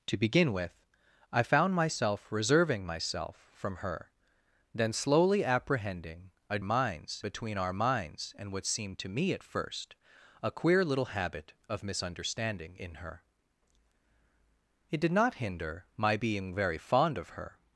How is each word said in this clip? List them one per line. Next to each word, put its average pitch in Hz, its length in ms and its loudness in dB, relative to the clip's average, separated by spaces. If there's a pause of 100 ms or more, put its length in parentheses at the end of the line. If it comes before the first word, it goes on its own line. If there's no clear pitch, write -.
To 113 100 0
begin 117 360 4
with, 90 260 -4 (520)
I 117 120 4
found 170 320 4
myself 127 560 0
reserving 110 540 4
myself - 680 -6
from 95 240 -6
her, - 340 -6 (640)
then 113 200 0
slowly 175 500 4
apprehending 95 880 -2 (180)
a 104 140 0
minds 107 600 -2
between 104 380 -6
our 92 160 -2
minds 110 640 -2
and 101 140 -10
what 98 140 -6
seemed 98 340 -6
to 98 100 -8
me 147 240 0
at - 100 -6
first - 520 -8 (480)
a 110 80 0
queer 180 320 4
little 135 220 0
habit 87 480 -4 (160)
of 104 140 -4
misunderstanding 90 920 -6
in 85 200 -12
her... 82 280 -12 (1700)
It 156 120 -2
did 165 100 4
not 220 240 4
hinder 87 520 -6 (100)
my 107 200 4
being 101 380 -2
very 92 240 0
fond 127 380 4
of 82 140 -8
her... - 280 -12 (180)